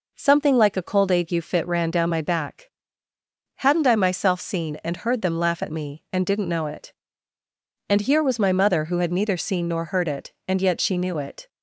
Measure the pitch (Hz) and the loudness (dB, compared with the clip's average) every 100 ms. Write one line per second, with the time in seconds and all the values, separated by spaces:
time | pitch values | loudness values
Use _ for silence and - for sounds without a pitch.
0 | _ - - 285 285 254 208 190 - 202 | _ -4 4 4 4 4 4 2 0 2
1 | 190 175 175 170 - 175 170 175 165 170 | 4 2 2 -2 0 -2 0 -2 0 0
2 | 170 165 151 170 143 - - _ _ _ | 0 0 -2 -4 -4 -12 -20 _ _ _
3 | _ _ _ _ _ _ 269 320 277 220 | _ _ _ _ _ _ 2 4 2 2
4 | 185 185 196 180 - 180 160 147 170 170 | 0 0 0 -2 -4 -4 -4 -6 -6 -4
5 | 226 247 180 165 170 170 - 160 147 147 | -4 -2 -2 0 -2 -2 -6 -6 -6 -10
6 | _ 185 185 202 175 170 151 151 - _ | _ -4 0 -2 -2 -2 -4 -8 -16 _
7 | _ _ _ _ _ _ _ _ _ 202 | _ _ _ _ _ _ _ _ _ 0
8 | 208 302 294 240 196 185 202 170 156 175 | 2 2 2 2 2 2 2 2 0 -2
9 | 175 175 208 180 - 180 170 165 165 185 | 0 0 -2 -2 -2 -2 -2 -4 -2 -2
10 | 160 143 - _ - 190 185 170 - 180 | -2 -4 -10 _ -4 0 0 0 -2 -2
11 | 180 165 135 - - _ | -2 -4 -6 -10 -20 _